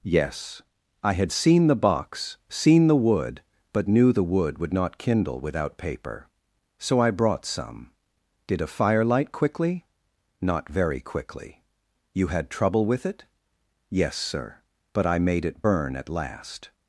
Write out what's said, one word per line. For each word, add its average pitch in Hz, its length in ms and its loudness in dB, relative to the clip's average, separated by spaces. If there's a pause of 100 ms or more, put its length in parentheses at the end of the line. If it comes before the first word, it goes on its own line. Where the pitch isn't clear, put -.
"Yes. 82 580 -2 (420)
I 101 100 2
had 92 180 0
seen 170 360 4
the 147 80 4
box, - 640 -2 (120)
seen 160 380 6
the 156 80 6
wood, 95 460 0 (320)
but 104 140 0
knew 120 240 6
the 107 120 2
wood 85 340 0
would 80 160 -4
not 92 240 -2
kindle 104 420 0
without 76 380 -6
paper. 62 500 -10 (520)
So 127 200 0
I 117 120 4
brought 104 340 0
some." 57 460 -10 (560)
"Did 90 140 -2
a 78 60 -4
fire 110 380 0
light 120 260 0
quickly?" 170 540 -4 (560)
"Not 90 260 -2
very 76 320 -2
quickly." - 600 -12 (520)
"You 95 140 0
had 80 220 -4
trouble 107 360 0
with 120 200 -2
it?" 190 200 -8 (640)
"Yes, 87 280 -2
sir. - 400 -10 (360)
But 95 140 0
I 87 120 0
made 87 260 0
it - 180 -6
burn 76 360 -2
at 67 120 -12
last." - 600 -10 (180)